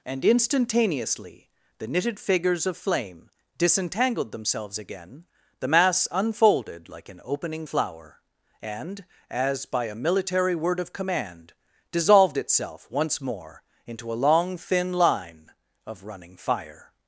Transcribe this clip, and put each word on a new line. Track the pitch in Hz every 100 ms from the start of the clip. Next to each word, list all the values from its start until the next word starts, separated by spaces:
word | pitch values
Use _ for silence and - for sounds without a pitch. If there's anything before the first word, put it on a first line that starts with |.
And | - 135
instantaneously | 180 240 - 269 240 233 220 143 107 - 92 90 _ _ _ _
the | 113
knitted | 160 214 208
figures | - 185 180 175
of | 185 170
flame | - 160 101 85 - _ _ -
disentangled | 170 - 180 202 254 196 117
themselves | 110 107 123 104 107
again, | 101 92 87 139 - _ _ _
the | 131
mass | 160 185 175 -
unfolded | 180 226 214 220 156 104 85 85
like | 82 -
an | 135
opening | 117 139 165 156
flower, | 156 147 104 82 78 - _ _ _ _
and, | 110 104 147 202 - _ _
as | 120 135 135
by | - 127
a | 117
military | 107 143 190 185 185 185
word | 170 170 175
of | 175
command, | - 190 170 98 85 85 _ _ _ _
dissolved | 170 165 208 185 135
itself | - - 101 80 -
once | 127 156 -
more | 135 101 78 82 _ _ -
into | 113 117
a |
long | 117 135 165 180 180
thin | - 180 180
line | 180 170 113 87 82 78 _ _ _
of | - 98
running | 98 98 87 95
fire. | - 113 78 78 - _